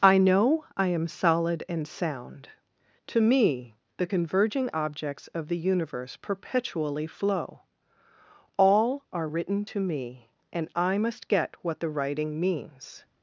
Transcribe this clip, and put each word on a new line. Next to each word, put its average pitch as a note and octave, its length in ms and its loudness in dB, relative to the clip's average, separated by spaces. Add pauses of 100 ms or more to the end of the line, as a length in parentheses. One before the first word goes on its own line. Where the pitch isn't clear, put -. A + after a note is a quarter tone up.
I G3 140 6
know G3 480 4 (100)
I F#3+ 120 0
am E3+ 200 0
solid E3 600 0
and D#3+ 180 -4
sound, C3+ 600 -8 (580)
To - 160 0
me F3+ 540 2 (220)
the F3+ 100 -2
converging G3+ 680 0
objects D3+ 640 -6
of D#3 140 -4
the E3+ 80 -2
universe E3 580 -2
perpetually D#3 920 -4
flow, F#3+ 560 -4 (960)
All G#3+ 540 4
are E3 160 -2
written E3+ 400 -2
to G#3 180 -6
me, B2+ 500 -4 (220)
and E3 220 -2
I F3+ 240 2
must A3+ 300 -4
get F3 340 0
what E3 180 -4
the D#3+ 100 -2
writing D3+ 500 -2
means. D#3 640 -4 (180)